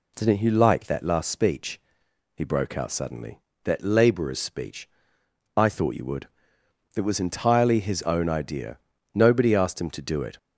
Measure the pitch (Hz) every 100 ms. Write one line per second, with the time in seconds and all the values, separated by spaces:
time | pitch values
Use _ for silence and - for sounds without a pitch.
0 | _ - 110 101 113 110 113 90 - 73
1 | 76 82 - - 107 71 - - _ _
2 | _ _ _ - 78 73 67 - 60 -
3 | 65 60 55 - _ _ - 82 98 107
4 | 120 90 71 65 - - 55 - - _
5 | _ _ _ _ _ - 107 - 78 62
6 | 64 67 - _ _ _ _ _ _ -
7 | 101 101 90 - 117 120 120 117 98 92
8 | - 85 85 80 71 73 57 64 _ _
9 | _ 101 113 123 120 104 90 - 85 -
10 | 69 78 58 - _